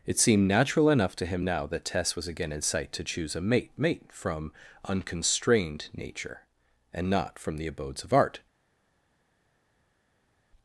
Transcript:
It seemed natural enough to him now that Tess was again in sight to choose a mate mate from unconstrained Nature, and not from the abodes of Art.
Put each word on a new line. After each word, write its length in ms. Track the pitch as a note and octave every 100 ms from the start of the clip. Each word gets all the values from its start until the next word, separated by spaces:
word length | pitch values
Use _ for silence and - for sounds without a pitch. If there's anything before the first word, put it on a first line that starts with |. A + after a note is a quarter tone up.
It 140 | - -
seemed 280 | - G#2 G2
natural 420 | G2+ C#3 - D3+
enough 260 | C#3+ F#2 -
to 80 |
him 200 | F2 F2+
now 220 | F2+ E2 D2
that 180 | E2
Tess 320 | - F#2 E2+ -
was 120 | E2+
again 240 | E2 E2
in 100 | D2+
sight 300 | - E2 C#2+
to 100 | -
choose 300 | E2 - D#2+
a 80 | E2
mate 300 | F#2+ B2 - -
mate 360 | D#3 F3+ -
from 400 | - G2 D#2+ D#2 - - -
unconstrained 1040 | - F#2+ - E2+ - - - A#2 E2 D2+ -
Nature, 480 | - - - - - _ _ _ _ _
and 160 | - F#2
not 300 | F#2+ - -
from 180 | - D#2
the 100 | D#2
abodes 380 | D2+ C2+ C#2+
of 80 | -
Art. 280 | C3+ A#2 - _ _ _ _ _ _ _ _ _ _ _ _ _ _ _ _ _ _ _ _ _ -